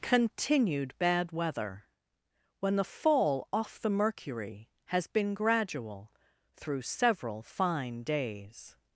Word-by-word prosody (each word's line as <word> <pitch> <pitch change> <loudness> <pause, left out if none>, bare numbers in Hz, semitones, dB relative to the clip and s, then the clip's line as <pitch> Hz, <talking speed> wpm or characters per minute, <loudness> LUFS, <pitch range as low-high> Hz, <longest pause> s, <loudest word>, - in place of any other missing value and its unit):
Continued 230 - +2
bad 175 -1 +3
weather, 130 - -4 0.7
when 195 0 +1
the 195 - +3
fall 190 - +2
off 220 +1 -2
the 220 - 0
mercury 125 - -2 0.2
has 180 -1 0
been 205 -2 +1
gradual 170 - 0 0.5
through 140 -3 -4
several 125 - +1
fine 130 - -2
days. 110 - -5
165 Hz, 105 wpm, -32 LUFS, -, 0.7 s, bad